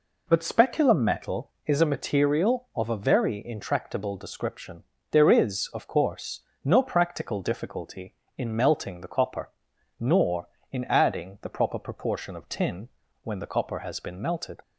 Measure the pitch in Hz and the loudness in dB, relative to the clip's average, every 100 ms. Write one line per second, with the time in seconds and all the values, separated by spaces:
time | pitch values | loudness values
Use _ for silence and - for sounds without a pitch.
0 | _ _ _ 165 - - 254 - 285 180 | _ _ _ 2 2 2 4 4 4 4
1 | 107 87 - 95 - _ - 143 156 147 | 2 0 -2 -4 -6 _ -2 2 2 0
2 | - 143 143 147 202 247 _ - 113 107 | 0 2 4 2 2 0 _ -4 -2 -2
3 | 110 208 190 104 120 110 - 139 - 104 | 2 2 2 -4 -6 -8 -2 -4 -2 -6
4 | 101 98 98 - 113 - - 87 _ _ | -4 -6 -10 -6 -6 -6 -14 -14 _ _
5 | _ 156 151 240 120 95 - - - 151 | _ 4 6 6 4 -2 -8 -8 -2 0
6 | 120 85 - - _ _ 131 208 262 175 | 0 -4 -12 -14 _ _ 2 4 4 0
7 | 175 - - 101 95 117 - 92 85 92 | 0 -2 -6 -4 -2 -4 -4 -8 -8 -12
8 | 92 _ _ - 120 110 131 147 110 87 | -14 _ _ -6 -4 2 4 2 -2 -10
9 | - - 127 - 78 _ _ _ _ _ | -4 -2 0 -2 -8 _ _ _ _ _
10 | 120 185 104 87 - _ _ 127 123 131 | 2 2 2 -2 -6 _ _ -6 0 2
11 | 156 90 90 98 - - 117 - - - | 2 0 -10 -10 -12 -2 -2 -2 -8 -6
12 | 120 101 - 87 - - 170 90 120 _ | -4 -4 -6 -12 -10 -4 -2 -4 -12 _
13 | _ _ - 98 87 120 - 90 92 85 | _ _ -8 -6 -2 -2 -2 -6 -6 -8
14 | - 90 127 175 - 90 _ | -8 -6 -4 -4 -8 -14 _